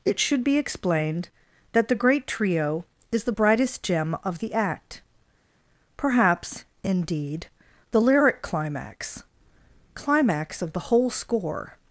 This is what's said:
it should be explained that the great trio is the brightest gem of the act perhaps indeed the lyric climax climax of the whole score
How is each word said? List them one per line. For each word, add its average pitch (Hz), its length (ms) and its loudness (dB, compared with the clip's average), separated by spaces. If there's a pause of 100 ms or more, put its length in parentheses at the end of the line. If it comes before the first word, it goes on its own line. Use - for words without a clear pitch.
it - 140 0
should 262 260 0
be 277 140 2
explained 165 720 -2 (440)
that 226 140 4
the 254 80 2
great 254 300 2
trio 165 600 -2 (260)
is 226 140 -2
the 247 60 -2
brightest 220 540 2
gem 160 400 0
of 175 160 -4
the 220 140 -6
act 185 480 -4 (960)
perhaps 240 680 2 (180)
indeed 165 680 -4 (440)
the 220 80 4
lyric 262 460 4
climax 147 800 -8 (720)
climax 233 680 0
of 165 120 -6
the 170 120 -4
whole 240 240 4
score - 640 -4 (160)